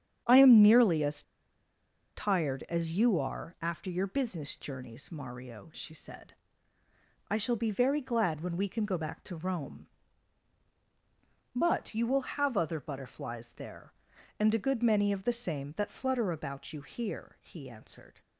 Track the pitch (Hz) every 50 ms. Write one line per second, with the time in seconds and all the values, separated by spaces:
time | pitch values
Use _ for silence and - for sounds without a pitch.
0 | _ _ _ _ _ - 247 269 269 262 240 214 208 208 226 247 240 196 165 151
1 | 151 147 151 - - _ _ _ _ _ _ _ _ _ _ _ _ _ _ _
2 | _ _ _ - - 214 196 180 160 143 131 139 - - - 170 165 160 160 185
3 | 233 247 208 156 131 123 123 120 120 165 - _ 160 165 165 - - 185 175 175
4 | 196 190 _ 285 262 220 - 165 143 - - _ - - 135 131 127 123 113 120
5 | - - 165 151 135 127 123 123 127 127 117 107 98 160 - - - - 156 -
6 | - - - - - - - _ _ _ _ _ _ _ _ _ _ _ _ _
7 | _ _ _ _ _ _ 202 214 - - 240 202 233 220 202 - 240 269 285 302
8 | 247 - 240 233 208 175 156 151 160 180 170 175 202 190 - 226 214 202 190 160
9 | 156 151 151 - _ - 175 160 156 185 185 165 139 120 - - 147 _ _ _
10 | _ _ _ _ _ _ _ _ _ _ _ _ _ _ _ _ _ _ _ _
11 | _ _ _ _ _ _ _ _ _ _ _ 247 330 349 180 - - - - 220
12 | 233 226 262 277 262 - - - 285 285 233 208 165 147 170 151 - - 143 131
13 | 135 - - - 147 120 117 117 113 - - - 131 110 92 87 - - _ _
14 | _ _ _ - - - _ _ 214 220 202 214 - 269 269 220 240 226 214 202
15 | 202 202 202 196 196 247 233 - - 180 156 143 139 143 156 - 202 - - -
16 | - 262 262 247 226 190 165 156 - 139 139 - - - - 147 143 - - -
17 | 233 208 151 95 - - - _ _ - - 170 135 131 120 110 131 - - 123
18 | 110 113 _ - _ _ _